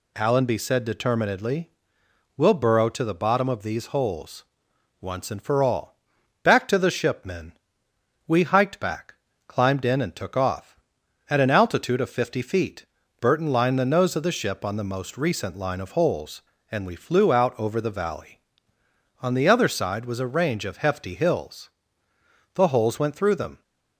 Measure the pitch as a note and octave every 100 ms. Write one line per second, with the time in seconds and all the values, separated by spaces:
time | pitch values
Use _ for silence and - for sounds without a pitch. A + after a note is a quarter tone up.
0 | _ - A2 B2+ B2 A2 - B2+ A2+ G#2
1 | B2+ A#2 G#2 F#2+ A2 D3 E3+ _ _ _
2 | _ _ _ - E3 F3+ A#2+ A2+ A2+ -
3 | A#2 F2+ G#2+ B2 C3 A#2+ G#2 A2 - C#3+
4 | A#2+ D#2+ - - _ _ _ _ _ _
5 | F#2 F#2 - G2+ - C#3+ C3+ F#2+ - _
6 | _ _ _ _ E3 A#3+ - G3 F3+ -
7 | C#3+ - F2+ F2 E2 _ _ _ _ _
8 | _ _ - E3 F3 F#3+ G3 - F#2 -
9 | - _ _ _ - - B2+ C#3 B2 C3+
10 | G#2 - G2 C3 C3 D2 _ _ _ _
11 | _ _ _ C#3+ C3 D#3 A#3 B2 - B2
12 | B2 - A#2+ C3 - F#3+ C#3+ - _ _
13 | _ _ A#2 D3+ D#3+ B2 B2 C3 B2+ D#3+
14 | F#3 D#3+ E3+ - G2+ G2 G#2 G#2 G2 F#2+
15 | - - D#3+ E3 G2+ F#2+ F#2 F#2 F#2+ E3+
16 | E3 E2 D2+ - _ _ _ G#2+ F#2 E2+
17 | - F3 G#3 B2 B2 - A2 A2+ A2 G2
18 | E2 D2+ - - _ _ _ _ _ _
19 | _ _ B2+ B2+ D3+ A#3 - - F#2 G#2
20 | A#2+ A#2+ B2+ C#3+ E3+ G#2+ G2 - D3+ C#3+
21 | F#2+ F2 E3+ A#2 - - - _ _ _
22 | _ _ _ _ _ - F#3 C3 A2 -
23 | D3 C#3+ G3+ G3 E2+ C#2+ _ _ _